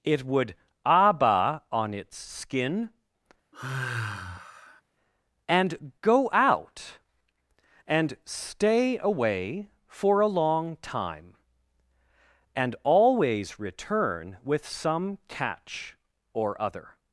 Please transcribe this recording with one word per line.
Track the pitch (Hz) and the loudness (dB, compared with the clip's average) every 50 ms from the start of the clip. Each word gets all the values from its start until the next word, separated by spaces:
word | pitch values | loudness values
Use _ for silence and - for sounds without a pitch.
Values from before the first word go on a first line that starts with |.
| _ | _
It | 156 151 135 131 | 0 0 0 0
would | 131 135 135 127 110 - _ _ _ _ _ _ | 0 0 0 0 0 -6 _ _ _ _ _ _
abba | 135 160 180 196 208 196 143 131 117 104 92 95 131 156 151 _ _ | 4 6 6 6 6 6 6 4 6 6 6 4 2 0 -4 _ _
on | - 113 110 107 104 | -2 -2 -2 -2 -4
its | 101 85 _ - | -8 -10 _ -16
skin, | - - - - - - - - 131 123 131 170 214 233 220 _ _ _ _ _ _ _ _ - _ _ _ _ - 131 131 131 131 131 123 123 117 113 104 98 95 92 92 87 90 - - - - - - - _ _ _ _ _ _ _ _ _ _ _ _ _ _ - | -18 -16 -16 -14 -14 -12 -6 -2 -2 -2 0 -2 -4 -4 -6 _ _ _ _ _ _ _ _ -20 _ _ _ _ -14 -10 -8 -6 -6 -6 -4 -4 -6 -6 -6 -8 -10 -12 -12 -14 -16 -18 -20 -20 -20 -20 -20 -20 _ _ _ _ _ _ _ _ _ _ _ _ _ _ 0
and | 165 180 190 180 160 - 156 139 _ _ | 2 2 2 0 -4 -8 -12 -18 _ _
go | - 208 226 269 269 208 | 2 4 4 4 4 2
out, | - 208 254 277 - 78 - _ _ - - - - - _ _ _ _ _ _ _ _ _ _ _ _ _ _ _ _ _ | 2 4 4 4 4 2 -2 _ _ -18 -18 -18 -20 -20 _ _ _ _ _ _ _ _ _ _ _ _ _ _ _ _ _
and | - 151 160 160 143 131 _ _ | 0 0 2 2 0 -4 _ _
stay | - - - - - - _ 202 214 226 233 254 254 247 - | -14 -12 -12 -12 -14 -4 _ 2 2 4 2 2 0 -2 -2
away | - 208 214 143 120 110 101 92 90 98 143 202 202 - _ _ _ | -2 -2 0 2 0 0 0 0 -4 -6 -6 -10 -12 -14 _ _ _
for | _ - - - 196 202 202 | _ -10 0 2 2 4 4
a | 214 214 | 2 2
long | 196 175 156 156 160 160 165 165 160 | 2 0 0 2 0 -2 -4 -6 -10
time, | _ - - - 117 98 87 80 76 80 87 87 _ _ _ _ _ _ _ _ _ _ _ _ _ _ _ _ _ _ _ _ _ _ _ _ | _ -12 -8 -6 -4 -4 -4 -8 -10 -16 -20 -20 _ _ _ _ _ _ _ _ _ _ _ _ _ _ _ _ _ _ _ _ _ _ _ _
and | 131 127 123 113 - _ | -2 -2 -2 -4 -4 _
always | 139 160 190 220 254 262 233 165 123 110 104 98 - - - | 4 4 6 6 4 4 2 2 2 0 -2 -4 -8 -10 -10
return | 104 95 - - - - 208 220 190 113 87 82 82 92 98 - _ | -10 -10 -10 -12 -8 -4 -2 -2 -2 -2 -4 -6 -10 -12 -16 -12 _
with | 139 147 147 - - | -2 -2 -2 -2 -8
some | - - - 160 160 165 185 196 196 - _ | -14 -4 -2 -2 -2 0 -2 -4 -6 -10 _
catch | _ - - 139 117 - _ _ - - - - - - _ _ _ _ _ _ _ | _ -8 -6 -4 -4 -4 _ _ -16 -14 -14 -14 -16 -18 _ _ _ _ _ _ _
or | _ 113 110 101 101 - | _ -2 -2 -2 -2 -4
other. | 107 101 - 92 - - _ _ _ _ | -6 -6 -6 -8 -16 -16 _ _ _ _